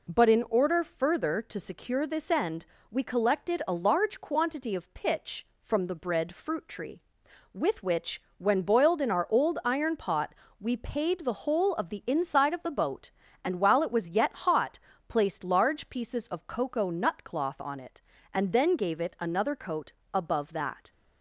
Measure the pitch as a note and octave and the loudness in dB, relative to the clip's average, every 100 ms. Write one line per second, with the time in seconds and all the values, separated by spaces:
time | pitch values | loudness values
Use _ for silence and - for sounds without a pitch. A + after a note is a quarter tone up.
0 | - E3+ A#3 A3+ A#3+ A#3 C#4+ E4+ E4+ - | -2 4 6 6 4 2 4 2 -2 -2
1 | C#4 E4 D#3 F3 - G#3 - F3+ - B3+ | 0 0 0 -2 -4 -4 -4 -6 -4 -2
2 | C#4+ D#4 D4 E4 F3 D#3+ - _ _ A#3+ | -2 -2 0 0 0 -6 -10 _ _ -6
3 | - B3 A3+ D4+ - F4 - F3 F#3+ D#4 | -2 0 2 0 -2 -4 -2 0 2 2
4 | G#4 - - G3+ E4 D4+ B3 F3+ - - | 0 -4 -4 0 0 -2 -4 -6 -6 -4
5 | - D#3 - - - _ - G#3+ F3+ E3+ | -2 -2 -4 -10 -12 _ -2 0 0 -4
6 | F3 E3 E3 - - D#4+ - - E3 - | 0 0 0 -6 -6 -6 -6 -12 -10 -12
7 | _ _ _ - _ F#3 D#4+ - F#3 E3+ | _ _ _ -20 _ -2 -2 0 -2 -2
8 | - - _ _ F#3 G3 F3 A3+ D4+ E4 | -2 -10 _ _ 0 2 4 6 6 4
9 | C4 F3+ - A3+ D#4 D4 A#3+ C4+ D#4 D#4+ | 0 0 2 2 2 0 -2 0 -2 -2
10 | - D#3 - _ - _ G#3 A#3+ - D4 | -2 -2 -2 _ -20 _ -4 -4 -4 -2
11 | D#4 F#4 C4+ G3+ - D#4 G4 - E3 G#3 | -2 -2 -4 -4 0 2 2 0 -4 -6
12 | - D4 F4 C#4 C#4+ E4 F4 C4+ D3+ - | -2 0 2 2 2 0 -4 -2 -2 -4
13 | - _ - _ F#3 F3 G3 B3+ D#4 A#3 | -14 _ -20 _ -6 2 4 4 4 0
14 | E3+ F3+ C#4 - - D4 C3+ - - _ | 0 0 0 0 2 2 0 -8 -20 _
15 | _ A3+ G3+ - F3+ F3+ B3 D4+ - B3+ | _ 0 2 0 0 2 2 0 -8 -6
16 | A#3 A#3+ - E3+ - - B3+ A#3+ F#3+ E3+ | -4 -4 -4 -8 -8 -4 -4 -2 -2 0
17 | B3 - - E3 C3+ - C#3+ C#3 B2+ - | -2 -2 -8 -4 -4 -4 -10 -10 -12 -20
18 | _ _ _ F#3+ G3 A3+ D#4 F4 F3+ D#3 | _ _ _ -2 2 2 2 2 0 -2
19 | E3+ - E3+ F3 G#3+ D4 - D#3 - _ | -6 -4 -4 -2 -2 -4 -6 -8 -8 _
20 | _ G3 E3 D#3 D3 D#3+ C#3+ - - _ | _ -4 0 -2 -2 -4 -4 -6 -20 _
21 | _ _ | _ _